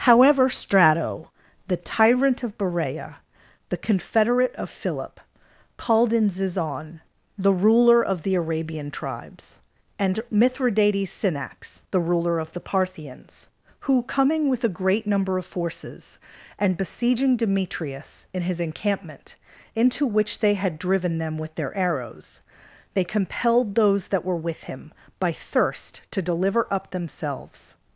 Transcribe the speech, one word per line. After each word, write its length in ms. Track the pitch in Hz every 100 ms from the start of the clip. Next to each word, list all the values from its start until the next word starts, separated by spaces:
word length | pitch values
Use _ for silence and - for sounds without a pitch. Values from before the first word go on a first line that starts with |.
However 440 | - 233 262 277 254
Strato, 800 | - - 196 165 160 120 104 160 _ _ _ -
the 100 | 175
tyrant 640 | - - 220 254 269 247
of 160 | 240 -
Berea, 600 | 190 170 143 147 151 147 _ _ _ _ _
the 80 | -
confederate 760 | - 196 - 226 214 247 254
of 160 | - 180
Philip, 480 | - 190 143 - - _ _ _ _ _ -
called 340 | - 220 233
in 200 | 226 214
Zizon, 720 | 180 190 180 160 139 156 160 _ _ _ -
the 160 | 190
ruler 500 | 185 208 233 240 233
of 200 | - 180
the 100 | 190
Arabian 560 | 185 160 160 165 156 147
tribes, 720 | - 139 120 147 175 - - _ _ _ -
and 220 | 190 185 -
Mithridates 840 | 208 254 262 254 208 208 196 190
Sinax, 680 | - 196 147 127 - - - _
the 80 | 185
ruler 400 | 170 175 170 165
of 140 | 160
the 60 | 175
Parthians, 920 | - 196 185 - 147 127 - - - _ _ _
who 200 | - 262
coming 480 | 247 - 269 320 294
with 140 | 254
a 160 | 220 170
great 260 | 185 208
number 320 | 208 202 190 185
of 80 |
forces, 720 | 175 180 170 - 123 147 - - - - - -
and 200 | 196 175
besieging 600 | 190 - 240 233 269 240
Demetrius 880 | 214 196 185 - 147 135 - - -
in 80 | 185
his 180 | 175 170
encampment, 760 | 165 - 208 196 165 143 - - _ - -
into 320 | 226 247 - 269
which 320 | 208 208 -
they 160 | 208
had 240 | 202 185 156
driven 400 | 180 190 175 165
them 180 | 160 156
with 160 | 156
their 240 | - 143 -
arrows, 640 | 180 147 113 - - - _ - - - _
they 80 | 196
compelled 720 | 180 214 185 - 240 233 220
those 320 | 196 208 196 -
that 180 | 185
were 140 | 185 175
with 240 | 165 160
him 280 | - 131 139 - - _
by 120 | 175
thirst 720 | 156 - 269 151 - - - _
to 140 | -
deliver 420 | 170 170 190 214 -
up 180 | 196 -
themselves. 840 | 185 170 - 147 127 135 - - - _